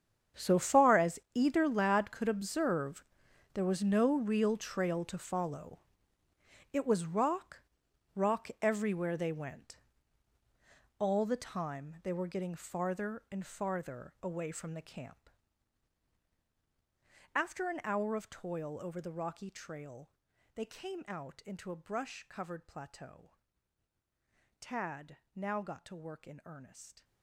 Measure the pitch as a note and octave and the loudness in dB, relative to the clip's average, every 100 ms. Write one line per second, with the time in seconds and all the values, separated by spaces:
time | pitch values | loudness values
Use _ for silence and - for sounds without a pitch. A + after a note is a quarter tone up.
0 | _ _ _ - - F3+ - C4+ C4+ G#3 | _ _ _ -8 4 4 8 10 10 10
1 | E3+ - _ B3 C#4 D#4+ D#4 G#3+ G3 G3+ | 6 0 _ 2 4 4 4 4 4 4
2 | G#3 - A3+ G#3 G3 D#4 D4+ E3 C#3 E3+ | 2 -2 0 0 -2 0 2 2 -2 -8
3 | _ _ _ - _ - F#3 F#3 G3+ G3+ | _ _ _ -20 _ 0 0 2 4 6
4 | B3 D4 G#3+ G#3+ G#3+ A3 - - F3+ E3+ | 6 4 2 4 2 2 -4 0 0 0
5 | F3 F3+ - F#3 E3+ D3 - - _ _ | -4 -8 -4 -2 -2 -6 -12 -18 _ _
6 | _ _ _ _ _ - - C#4 C4+ G3+ | _ _ _ _ _ -20 -4 -2 2 2
7 | E3 F#3+ C4+ F4+ - - _ _ _ _ | 2 2 2 2 -6 -20 _ _ _ _
8 | _ G3 G3 A3+ - - A3 G#3+ G#3+ F3+ | _ 0 2 2 -4 0 2 2 0 0
9 | F3 E3+ E3+ D3+ C#3+ - - - _ _ | 0 0 -2 -2 -8 -10 -20 -20 _ _
10 | _ _ _ _ _ _ _ - _ _ | _ _ _ _ _ _ _ -20 _ _
11 | G3+ G3+ G#3+ A#3+ - F#3 D#3+ C#3 D3 E3 | 2 2 2 -2 -2 -4 -4 -6 -10 -8
12 | F#3+ F3 F3+ F#3+ F3+ E3 - F3 F#3 F#3 | -4 -2 -2 -4 -4 -8 -6 -2 -2 -2
13 | G#3 A3 _ G3 F#3 - G3 F#3 E3 B2 | -4 -6 _ -8 -8 -4 -2 -2 -4 -10
14 | - _ F#3 E3+ D#3+ D#3+ E3 D#3+ - - | -14 _ -6 -4 -4 -6 -8 -10 -10 -12
15 | A#2+ - _ _ _ _ _ _ _ _ | -12 -16 _ _ _ _ _ _ _ _
16 | _ _ _ _ _ _ _ _ _ _ | _ _ _ _ _ _ _ _ _ _
17 | _ - - C#4 E4+ - F4+ E4+ A3 G3+ | _ -20 -2 0 0 -2 -4 -2 0 0
18 | G#3+ G#3+ - - F3+ E3+ D3+ D3+ F#3 E3+ | 0 -2 -6 -12 -6 -4 -4 -6 -6 -8
19 | E3+ E3 E3 E3 G3 - - D#3 D3 B2 | -8 -6 -6 -6 -14 -12 -12 -12 -12 -16
20 | D3 _ _ _ _ - A3+ - F#4+ F#4 | -20 _ _ _ _ -10 -10 -8 -8 -8
21 | - F3 C#3 - - F#3 F#3+ E3+ - A3 | -8 -10 -10 -14 -12 -10 -8 -8 -4 -6
22 | C4+ - - - E3+ E3 - D#3+ C#3 - | -6 -12 -12 -10 -8 -8 -10 -14 -14 -14
23 | - - - _ _ _ _ _ _ _ | -18 -18 -20 _ _ _ _ _ _ _
24 | _ _ _ _ _ _ - B3 F3+ C#3+ | _ _ _ _ _ _ -8 -4 -4 -8
25 | D3 C#3+ _ F#3+ G3+ G#3 F#3+ C#3 - F3+ | -12 -20 _ -8 -4 -2 -4 -10 -12 -12
26 | D#3+ D#3 - D3 - D3 C3 - - - | -12 -14 -16 -16 -16 -16 -18 -20 -20 -20
27 | _ _ | _ _